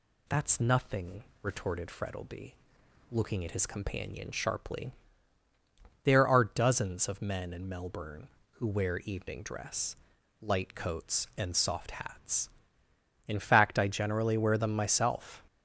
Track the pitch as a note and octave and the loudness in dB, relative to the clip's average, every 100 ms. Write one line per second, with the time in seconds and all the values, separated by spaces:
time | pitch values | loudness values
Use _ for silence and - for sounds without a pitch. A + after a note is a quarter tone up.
0 | _ _ _ C#3+ - - A#2+ B2+ - G2+ | _ _ _ -2 0 2 4 4 2 -6
1 | F2+ F#2 - _ G#2 - F#2+ F2 E2+ - | -6 -12 -16 _ -8 -4 -4 -4 -6 -8
2 | - - - - - - _ _ - - | -8 -8 -10 -12 -14 -18 _ _ -20 -20
3 | _ A#2 G2+ G2+ E2 - - G#2 G2+ - | _ -2 0 -2 -4 -4 -4 -4 -4 -4
4 | G2 G2+ - - - G2+ - - B2+ - | -6 -8 -8 -2 -2 -2 -6 -8 -8 -12
5 | _ _ _ _ _ _ _ _ - _ | _ _ _ _ _ _ _ _ -20 _
6 | - C3+ B2+ B2+ A2 - A#2+ A#2+ G2 F2+ | 4 6 8 6 6 4 4 4 0 -2
7 | - G2 G2+ F#2+ F2+ F2+ F#2+ F2+ F2+ F2+ | -4 -2 -4 -4 -4 -8 -8 -6 -8 -8
8 | D2+ D2+ - _ _ _ A2+ G2+ F#2 F2 | -10 -12 -16 _ _ _ -2 0 0 0
9 | - F#2+ - C2+ A2 - - - - - | -4 -6 -6 -10 -8 -10 -8 -6 -6 -8
10 | - _ _ _ G#2+ F#2+ F#2 - F2+ E2 | -20 _ _ _ 0 0 0 -6 -4 -4
11 | - - - - F#2 F2 - E2+ - - | -4 -4 -4 -6 -2 0 0 -2 -6 -10
12 | - - - - - - _ _ _ _ | -12 -12 -6 -6 -6 -14 _ _ _ _
13 | _ _ - G#2 - A2+ G#2 - G2+ G2+ | _ _ -6 -6 8 8 8 4 0 0
14 | G#2 A2 A2+ A2 A2 G#2+ A2 G#2+ G#2 - | 0 0 2 2 4 2 2 0 0 2
15 | A#2 A#2+ - - - _ | 2 0 -10 -20 -20 _